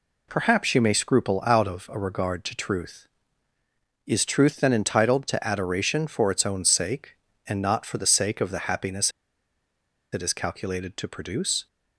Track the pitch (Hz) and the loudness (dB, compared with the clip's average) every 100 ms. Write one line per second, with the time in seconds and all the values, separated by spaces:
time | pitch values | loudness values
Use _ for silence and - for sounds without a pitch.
0 | _ _ _ 151 - 226 - 135 113 104 | _ _ _ 0 2 2 4 4 4 2
1 | - 127 - 95 117 113 101 90 - 113 | 4 2 4 -2 4 4 4 -4 -8 -6
2 | 95 95 92 90 - - - 92 82 - | -4 -2 -2 -2 -6 -8 -2 -2 -4 -16
3 | _ _ _ _ _ _ _ _ _ _ | _ _ _ _ _ _ _ _ _ _
4 | - 113 - - 143 - 139 117 101 110 | -2 0 2 4 4 4 2 2 2 2
5 | 113 135 135 - 110 101 90 90 - 156 | 4 2 0 -4 -2 -2 -2 -2 -2 -2
6 | 160 - 101 92 104 98 87 - 87 135 | -4 0 0 2 -2 0 0 0 0 -4
7 | - _ _ _ - 101 98 110 - 113 | -8 _ _ _ -6 -2 0 0 -2 -4
8 | 95 - 101 110 95 92 - 90 98 95 | 2 2 2 -2 -4 -4 -4 -4 -4 -2
9 | - - _ _ _ _ _ _ _ _ | -4 -4 _ _ _ _ _ _ _ _
10 | _ 98 90 - 87 - 95 92 90 - | _ -6 -4 -4 -4 -4 -6 -4 -6 -8
11 | - - 80 107 190 - - _ _ | -10 -10 -8 -6 -4 -4 -8 _ _